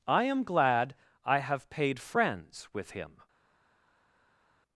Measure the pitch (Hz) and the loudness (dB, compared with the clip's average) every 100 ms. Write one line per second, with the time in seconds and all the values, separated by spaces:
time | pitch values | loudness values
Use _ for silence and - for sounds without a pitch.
0 | - 160 254 269 240 170 135 120 127 - | 2 2 2 -2 0 4 4 4 0 -6
1 | _ _ 123 139 131 139 - - 143 123 | _ _ 0 0 0 -4 -6 -2 -2 -2
2 | - 233 202 95 76 - - 104 90 101 | -4 0 0 -2 -10 -20 -10 -10 -8 -10
3 | 76 - _ _ _ _ _ _ _ _ | -12 -14 _ _ _ _ _ _ _ _
4 | _ _ _ _ _ _ _ | _ _ _ _ _ _ _